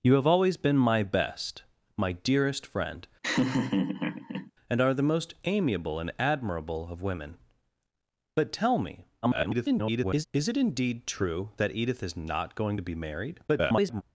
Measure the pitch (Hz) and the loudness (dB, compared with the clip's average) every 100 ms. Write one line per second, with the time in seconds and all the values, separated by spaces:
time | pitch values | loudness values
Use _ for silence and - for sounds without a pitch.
0 | 123 135 139 180 185 180 143 143 120 113 | 8 6 6 4 4 2 2 4 6 4
1 | 95 95 78 - - - - _ _ - | 2 2 0 -4 -10 -12 -20 _ _ -2
2 | 92 87 - 139 139 135 - 101 82 80 | 0 0 2 2 2 -2 -8 -6 -4 -8
3 | - _ - - 123 131 - - - - | -16 _ -2 0 0 0 0 0 -2 -4
4 | - - - - - _ _ 120 131 135 | -6 -6 -10 -10 -10 _ _ 2 2 2
5 | 147 165 - - 170 208 160 92 80 78 | 0 0 -4 -8 -4 -2 0 -2 -4 -4
6 | 85 - 131 151 113 85 80 80 85 85 | -6 -2 -2 -2 -2 -4 -4 -8 -6 -6
7 | 95 87 73 85 _ _ _ _ _ _ | -6 -6 -8 -14 _ _ _ _ _ _
8 | _ _ _ - 151 - 226 233 90 - | _ _ _ -2 -2 0 0 0 -2 -8
9 | - _ 123 - 92 117 120 247 107 113 | -20 _ 0 2 0 0 0 0 0 0
10 | 98 147 156 143 160 254 247 127 127 117 | 0 0 0 -2 0 0 0 0 -2 -2
11 | - - 92 82 104 - 104 110 120 120 | -8 -2 -2 0 -6 -2 -2 0 -2 -2
12 | 92 87 80 78 85 - 107 101 87 82 | -6 -6 -4 -4 -4 -4 -2 -2 -4 -6
13 | 80 76 120 180 - 151 - 110 202 107 | -6 -6 -8 -10 -2 0 4 4 2 -2
14 | - | -8